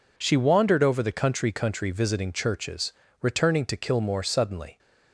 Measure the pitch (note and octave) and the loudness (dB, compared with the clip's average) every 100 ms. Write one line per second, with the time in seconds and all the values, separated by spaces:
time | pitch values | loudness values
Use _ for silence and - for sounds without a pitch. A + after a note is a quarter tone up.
0 | _ _ - C#3+ B2+ F#3 A3 E3 C#3 B2+ | _ _ 0 2 6 4 4 4 4 2
1 | A2 - C#3 B2+ A#2+ - A2+ - G2 F#2 | -2 0 -2 0 -2 -2 -4 -2 -4 -2
2 | A2 G2+ F#2+ F2 A#2+ G2 - F2 - _ | 0 0 -4 -4 -4 -4 -8 -8 -8 _
3 | _ _ B2 - E3 D#3+ B2+ G#2+ - B2 | _ _ -4 0 2 2 -2 -6 -2 -2
4 | G#2+ G2 - - G#2+ F2+ D2 _ _ _ | 0 -4 -2 -2 -2 -4 -10 _ _ _
5 | _ | _